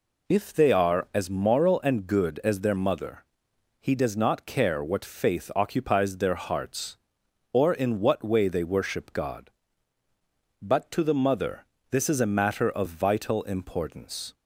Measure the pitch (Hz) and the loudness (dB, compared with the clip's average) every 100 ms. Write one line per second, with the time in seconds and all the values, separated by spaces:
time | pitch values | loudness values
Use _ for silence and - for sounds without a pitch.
0 | _ _ _ 196 - - 147 95 87 90 | _ _ _ -2 0 4 4 6 4 2
1 | - 107 90 95 101 127 180 185 139 120 | 0 -4 -2 0 2 4 4 2 0 -2
2 | 92 101 85 73 110 98 104 95 95 85 | 0 2 2 0 -2 0 0 0 0 -2
3 | - - _ _ _ _ _ _ - 131 | -6 -12 _ _ _ _ _ _ -4 0
4 | 127 104 110 165 - - 104 76 73 95 | 0 2 0 0 -4 0 0 0 -2 -4
5 | - - 117 87 - - 101 131 - 101 | -6 -2 0 0 -4 -2 -2 -2 0 0
6 | 98 92 95 90 - 80 64 - - - | 0 -2 -2 -2 -4 -6 -6 -10 -12 -14
7 | _ _ _ _ _ - 175 - 127 107 | _ _ _ _ _ 2 2 2 -2 2
8 | 113 - 110 113 98 87 85 95 95 - | 0 0 0 2 2 0 0 -2 -2 -8
9 | - - 71 58 - _ _ _ _ _ | -6 -6 -6 -10 -18 _ _ _ _ _
10 | _ _ _ _ _ _ 101 139 - - | _ _ _ _ _ _ -2 -2 0 -2
11 | 156 143 131 117 76 50 _ _ _ 131 | 0 2 2 0 -2 -6 _ _ _ -2
12 | - 139 110 101 101 - 117 - 90 80 | 0 0 2 2 0 0 -2 0 -6 0
13 | 98 107 - 110 101 95 - 90 78 67 | 0 0 0 -4 -2 -6 -4 -6 -6 -10
14 | 58 - - _ | -14 -12 -12 _